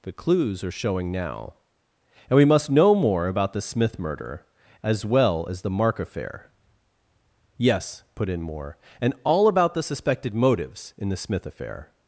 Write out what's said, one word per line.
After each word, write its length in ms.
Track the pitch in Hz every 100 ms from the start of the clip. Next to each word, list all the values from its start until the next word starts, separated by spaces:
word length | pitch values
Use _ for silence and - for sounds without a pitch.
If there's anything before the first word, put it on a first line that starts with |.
The 100 | -
clues 500 | - - 180 127 92
are 80 | 92
showing 400 | - 110 92 90
now, 440 | 92 85 55 55 _ _ _ _ _ _ _ _
and 80 | 139
we 80 |
must 240 | 143 151 147
know 260 | 135 196
more 320 | 208 127 92 87
about 260 | 95 98
the 80 | 104
Smith 380 | - 117 113 -
murder, 460 | 82 73 58 73 _ _ _ _
as 240 | 107 107
well 420 | 104 127 117 82 85
as 140 | 90
the 100 | 101
Mark 280 | 98 113 -
affair." 520 | 87 - 50 - - _ _ _ _ _ _ _ _ _ _ -
"Yes," 480 | 120 98 - - _
put 140 | - 98
in 120 | 87
Moore, 360 | 82 78 73 - - -
"and 120 | 120 -
all 240 | 147 175 214
about 260 | 185 170
the 80 | 165
suspected 500 | - 143 - 127 127
motives 600 | 107 131 107 65 - - -
in 120 | 98
the 80 | 92
Smith 280 | - 95
affair." 480 | - - 58 50 - _